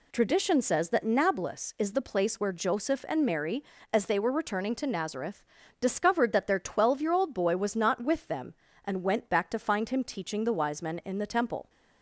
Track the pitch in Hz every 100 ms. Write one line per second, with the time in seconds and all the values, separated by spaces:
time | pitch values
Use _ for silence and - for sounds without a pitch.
0 | _ - 220 359 - 311 - 160 175 -
1 | 220 240 339 269 160 - - - 202 220
2 | - 202 208 - 202 175 190 202 - 269
3 | - 311 262 160 156 247 - - - 220
4 | 196 202 220 285 311 190 202 233 285 180
5 | 160 131 151 - _ - - _ 247 -
6 | 349 359 240 196 - 196 - - 226 269
7 | 311 349 381 214 175 180 202 220 220 262
8 | 240 330 - 143 123 - _ _ - 190
9 | 185 214 - 170 - 214 - 208 220 262
10 | 247 - 185 214 226 196 147 151 165 170
11 | - 196 208 233 240 147 - _ _ _